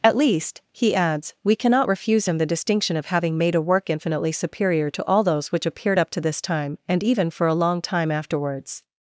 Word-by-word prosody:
"At 225 +1 +6
least," 225 - +1
he 230 -4 +1
adds, 165 -4 -1
"we 210 +2 +4
cannot 250 +2 +3
refuse 215 +1 +1
him 175 -3 0
the 160 - +1
distinction 170 +2 0
of 150 - -5
having 170 -3 0
made 170 +1 +1
a 165 - +3
work 185 +3 +1
infinitely 160 0 -2
superior 160 -2 -1
to - - -5
all 200 +3 +4
those 155 -6 -1
which 170 -1 -1
appeared 195 +3 0
up 170 - +3
to 175 - -4
this 160 -1 -2
time 150 -4 -3
and 180 +1 0
even 210 -7 +2
for 165 +1 -1
a 160 - +2
long 170 +1 +1
time 170 -3 -1
afterwards. 145 -3 -4
170 Hz, 220 wpm, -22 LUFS, 160-195 Hz, -, At